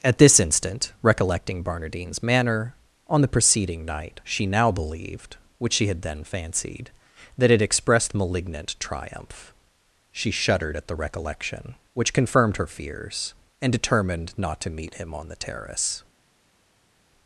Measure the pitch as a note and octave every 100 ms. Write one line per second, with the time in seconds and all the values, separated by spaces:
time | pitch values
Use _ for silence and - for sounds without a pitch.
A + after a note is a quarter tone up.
0 | C3 A#2+ C#3+ - E2+ - F2+ G2+ - -
1 | A2 - F#2+ F#2+ - F2+ F2+ E2+ D#2+ F2
2 | F2 F2+ A2+ B2+ A#2+ A2 A2+ - _ _
3 | - D#3 C#3 B2 - A2+ F#2 E2 D#2+ D#2
4 | D#2+ - - - G2 G2+ A#2 E2+ D#2 E2
5 | F2+ E2+ - - _ _ A#2 - G#2 E2+
6 | F2 D2+ D#2+ G2 E2 - - - - -
7 | _ - - - B2 A#2 G#2 - - A#2
8 | - G2+ F#2 F2+ F#2 D2 - - - C#2
9 | - - - - - _ _ _ _ _
10 | _ - A#2+ - - F#2 D#2 D2+ - D#2+
11 | D2 E2+ D#2 D#2 - - - - _ -
12 | A#2 - B2 C3+ A2+ G2 F2+ - C#2+ -
13 | - - - - _ _ C3+ A#2 - A#2
14 | F#2 E2+ E2+ - F2 D2+ - D#2+ E2 -
15 | E2+ D2+ D#2+ E2 - - - - - -
16 | _ _ _ _ _ _ _ _ _ _
17 | _ _